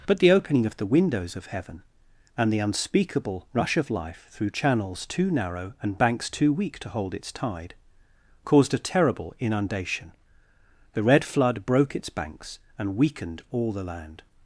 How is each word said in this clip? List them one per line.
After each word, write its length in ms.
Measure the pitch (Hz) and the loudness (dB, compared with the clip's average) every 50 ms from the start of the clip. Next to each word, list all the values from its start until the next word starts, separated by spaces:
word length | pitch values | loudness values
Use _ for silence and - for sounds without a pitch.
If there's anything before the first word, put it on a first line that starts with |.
| - | 0
But 120 | - 202 190 | 0 2 6
the 120 | 185 175 | 6 8
opening 340 | 185 196 190 - 147 123 113 | 8 6 4 2 2 2 2
of 120 | 107 - | 0 -2
the 80 | - 107 | -6 -2
windows 500 | 98 123 165 190 175 127 98 87 87 - | 4 4 4 4 4 0 -2 -4 -6 -8
of 120 | - - | -12 -10
heaven, 360 | - - 95 87 - - 85 - _ _ _ _ _ _ _ _ _ _ | -8 -8 -8 -8 -10 -16 -16 -18 _ _ _ _ _ _ _ _ _ _
and 140 | - 117 110 | 0 2 2
the 80 | 110 107 | 2 2
unspeakable 880 | 104 104 104 - - - - 196 190 - - 135 - 104 95 90 - _ - | 0 0 -2 -2 -4 2 2 2 2 2 -2 -4 -2 -2 -6 -6 -10 _ -2
rush 240 | 117 98 - - | 0 0 2 0
of 140 | 170 143 - | -2 0 -2
life 360 | 117 90 82 80 80 - - - | -4 -4 -4 -8 -12 -16 -20 -20
through 180 | - - 110 101 | -6 -4 -4 -4
channels 560 | - - - 143 127 113 101 95 92 - - | -2 0 0 2 2 2 -2 -4 -8 -10 -10
too 240 | - - - 185 190 | -6 -2 -2 0 0
narrow 440 | 170 127 98 87 87 87 92 95 - _ | 0 0 -2 -2 -4 -6 -8 -10 -10 _
and 160 | - 107 98 | -6 -6 2
banks 320 | - 123 117 120 117 - - | 2 2 2 2 -2 -6 -10
too 220 | - - 151 147 | -2 0 2 2
weak 280 | 143 165 208 160 - - | 2 0 -2 -6 -6 -10
to 100 | - 104 | -14 -8
hold 240 | 90 117 98 92 92 | -6 -4 -4 -4 -6
its 180 | - - - | -10 -10 -14
tide, 440 | - - - 120 92 82 85 90 - _ _ _ _ _ _ _ _ _ _ _ _ _ _ | -10 -6 -6 -6 -6 -6 -10 -14 -16 _ _ _ _ _ _ _ _ _ _ _ _ _ _
caused 300 | - 151 143 131 - - | 6 6 6 6 6 0
a 60 | 123 | -4
terrible 560 | - - - 185 170 131 98 - 87 85 - _ | -4 0 2 2 2 2 2 -2 -8 -12 -8 _
inundation: 760 | 127 110 110 104 101 95 110 98 90 - - - - 82 - _ _ _ _ _ _ _ _ _ _ _ _ _ - _ _ | -2 -2 0 0 -2 -2 -4 -4 -4 -6 -8 -8 -10 -16 -20 _ _ _ _ _ _ _ _ _ _ _ _ _ -20 _ _
the 100 | 113 104 | 0 4
red 200 | 117 135 147 - | 6 6 4 4
flood 440 | - - 143 127 123 120 113 98 | 0 0 2 2 2 0 -2 -2
broke 280 | - 127 131 143 139 - | 2 2 2 2 2 -2
its 140 | - - - | -10 -10 -8
banks, 480 | _ - 78 76 - - - - - - _ _ _ - | _ -8 -8 -8 -10 -16 -16 -16 -16 -18 _ _ _ -6
and 180 | 107 98 95 | -6 -4 0
weakened 460 | 104 143 156 143 - 104 85 82 80 - _ | 0 0 0 0 -6 -10 -10 -10 -12 -12 _
all 200 | - 120 117 113 | -6 -4 -4 -4
the 120 | 101 101 95 | -4 -6 -8
land. 400 | 90 85 85 80 78 80 - _ _ _ _ - | -8 -10 -10 -12 -14 -18 -20 _ _ _ _ -20